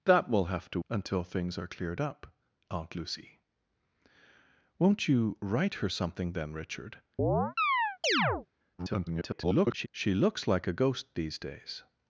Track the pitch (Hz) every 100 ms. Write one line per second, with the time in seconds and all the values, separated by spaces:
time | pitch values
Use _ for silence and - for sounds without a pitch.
0 | - 180 - 110 87 90 - 92 - 110
1 | - 95 85 98 90 87 90 - 87 87
2 | 147 - - _ _ _ _ 87 85 87
3 | 80 - - _ _ _ _ _ _ _
4 | _ _ - - _ _ _ _ 185 202
5 | - 127 110 - 98 117 196 - 95 -
6 | 87 - 90 85 76 78 80 - - -
7 | _ - 107 - 196 - 1077 1047 855 762
8 | 622 415 762 359 - _ _ - 90 104
9 | 87 82 - - 85 107 196 - - -
10 | 107 95 196 - - 90 95 87 131 127
11 | - - 78 - 73 71 - - - _